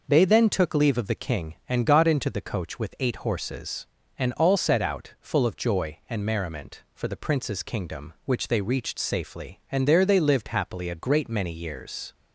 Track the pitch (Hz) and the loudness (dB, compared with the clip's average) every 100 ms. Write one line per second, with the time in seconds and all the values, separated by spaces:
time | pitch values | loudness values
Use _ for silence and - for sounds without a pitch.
0 | - 147 180 220 226 - 180 147 147 120 | 4 4 6 6 4 4 2 4 4 2
1 | 101 113 - 110 80 - - 123 113 151 | -2 -4 -2 -2 -2 -10 -2 0 4 4
2 | 165 151 139 101 - 101 85 - 110 - | 4 2 0 -4 -4 -4 -4 -6 -6 -4
3 | 127 - 117 87 - 67 - - - _ | -4 -2 -4 -4 -4 -10 -10 -12 -14 _
4 | _ - 127 - 165 196 - 120 87 69 | _ -4 -4 2 2 2 2 0 0 -4
5 | - - - 151 120 - 120 98 80 78 | -12 -20 -2 0 0 0 0 0 -2 -8
6 | _ 113 104 110 90 78 - - _ _ | _ -4 -2 -2 -4 -6 -10 -18 _ _
7 | 110 98 - 143 - 101 - 110 85 73 | -8 -6 -2 -2 -2 -8 -6 -6 -6 -8
8 | 76 - - 123 - 113 98 131 - - | -12 -12 -4 -2 0 -2 0 -2 -4 -8
9 | - 98 78 85 73 - _ 139 135 170 | -4 -4 -4 -10 -12 -14 _ 0 4 4
10 | 190 196 147 135 - 107 87 90 87 85 | 4 4 4 2 0 -4 -2 -4 -6 -4
11 | 123 151 135 110 90 82 82 71 52 - | 0 0 0 -2 -2 -4 -8 -8 -12 -14
12 | - _ _ | -14 _ _